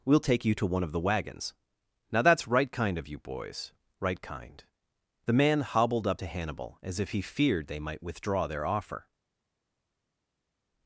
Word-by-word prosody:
We'll 145 Hz, +3 st, +7 dB
take 130 Hz, -6 st, +2 dB
you 110 Hz, -1 st, +4 dB
to -, -, -1 dB
one 90 Hz, -1 st, 0 dB
of 80 Hz, -, -5 dB
the 85 Hz, -, -1 dB
wagons" 100 Hz, +2 st, -1 dB, 0.6 s
"Now 115 Hz, -, +4 dB
that's 170 Hz, 0 st, +7 dB
right 125 Hz, +3 st, +3 dB
kind 105 Hz, -8 st, -1 dB
of 75 Hz, -4 st, -7 dB
you 75 Hz, -1 st, -10 dB
boys, 65 Hz, -, -9 dB, 0.3 s
right -, -, -2 dB
kind." -, -, -13 dB, 0.6 s
The 115 Hz, -, +2 dB
man 145 Hz, +4 st, +6 dB
hobbled 115 Hz, -3 st, +2 dB
up 95 Hz, -, 0 dB
to 95 Hz, -, -7 dB
Hannibal 80 Hz, -4 st, -8 dB
as 95 Hz, 0 st, -6 dB
if 100 Hz, -, -2 dB
he 105 Hz, -, -2 dB
feared 95 Hz, -, +1 dB
they 75 Hz, -, -7 dB
might 75 Hz, 0 st, -8 dB
withdraw -, -, -2 dB
their -, -, -4 dB
offer. -, -, -3 dB
105 Hz, 175 wpm, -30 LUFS, 85-125 Hz, 0.6 s, We'll